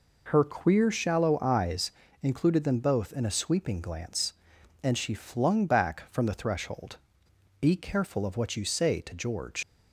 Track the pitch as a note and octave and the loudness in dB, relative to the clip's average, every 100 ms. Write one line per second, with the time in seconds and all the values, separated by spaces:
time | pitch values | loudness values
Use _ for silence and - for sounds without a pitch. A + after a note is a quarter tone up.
0 | _ _ - D3+ D3 - F3 G3+ A3+ G#3+ | _ _ 2 4 4 2 4 4 4 0
1 | F3 E3 D#3+ D3+ C3 A#2+ F2 E2 - _ | 0 2 2 2 2 2 2 -2 -6 _
2 | - _ C3+ B2+ E3+ E3 D3 B2 C#3 C3 | -20 _ -4 2 2 2 2 0 2 0
3 | F#2+ C#3 A2+ - - F3+ - F2+ F2 D#2+ | 0 -4 -2 -2 0 -2 0 -4 -4 -8
4 | E2 - - _ _ - - _ C3+ A#2 | -6 -4 -6 _ _ -20 -20 _ -2 -2
5 | - G#2 - A#2+ C#3 A3 F#3+ A#2+ F2 - | -4 -8 -6 0 2 2 4 2 2 -4
6 | - - A#2 G2 A#2 F#2+ - - - - | -6 -2 0 -2 -4 -4 -6 -10 -12 -18
7 | _ _ _ _ _ _ C#3+ F3+ - G3+ | _ _ _ _ _ _ 0 0 -2 -4
8 | F#3 G#2 G2 A2 A2 - G2 - E3 E2+ | -2 -4 -4 -4 -4 -4 -4 0 0 -2
9 | - F2 A#2+ G#2 B1 - - _ _ | -6 -8 -6 -6 -6 -10 -10 _ _